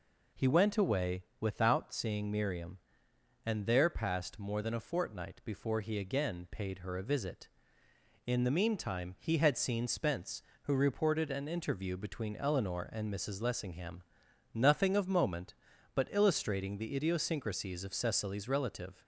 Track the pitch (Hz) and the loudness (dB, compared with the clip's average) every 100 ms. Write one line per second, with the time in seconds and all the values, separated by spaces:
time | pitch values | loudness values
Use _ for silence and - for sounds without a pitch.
0 | _ _ _ - 131 151 202 214 170 95 | _ _ _ 0 4 6 6 4 4 4
1 | 90 92 - _ 107 - 113 147 - - | 2 -2 -6 _ -2 2 4 4 0 -6
2 | 113 104 104 107 104 87 85 90 _ _ | -2 -2 0 0 0 -2 -6 -10 _ _
3 | _ _ _ _ - 107 101 120 165 - | _ _ _ _ -4 -2 4 4 4 2
4 | 104 92 - - 101 104 110 117 - 175 | 0 0 -4 -8 -4 -2 -2 -4 -4 -4
5 | 165 104 87 - - 98 113 110 107 104 | -4 -6 -8 -8 -8 -6 -2 -2 0 -4
6 | 95 131 143 87 90 - 98 92 92 90 | -2 -2 -2 -4 -8 -4 -4 -4 -4 -4
7 | 104 143 95 - - _ _ _ _ _ | -2 -2 -2 -8 -18 _ _ _ _ _
8 | _ _ - 123 123 151 220 214 - 92 | _ _ -2 0 2 2 2 0 -2 -4
9 | 90 92 - 160 151 127 - 117 120 - | -6 -6 -2 4 4 2 -2 0 -2 -2
10 | 151 117 - - - _ - 135 143 - | -2 -2 -6 -12 -14 _ -2 2 2 2
11 | 156 151 147 139 143 170 160 98 95 92 | 0 2 0 -2 -2 -4 -2 -2 -2 -2
12 | 101 - 110 104 143 147 98 87 - 110 | -4 -4 -4 -2 2 2 2 -2 -4 -4
13 | 107 101 - 98 117 120 101 82 87 87 | -2 -2 -4 -2 -2 -2 -6 -8 -8 -10
14 | - _ _ _ _ 113 131 147 190 196 | -16 _ _ _ _ 4 4 4 2 2
15 | 185 185 120 87 90 - _ - - - | 2 2 2 0 -6 -16 _ -20 -4 -2
16 | - 98 208 - - 98 95 101 110 139 | 0 4 4 4 0 0 0 -4 -4 0
17 | 156 170 - 160 - 92 98 87 95 - | 0 0 0 -2 -2 -4 -4 -6 -6 -2
18 | 117 - 101 101 107 139 123 - 90 - | 0 0 -2 -4 -2 0 0 -4 -10 -10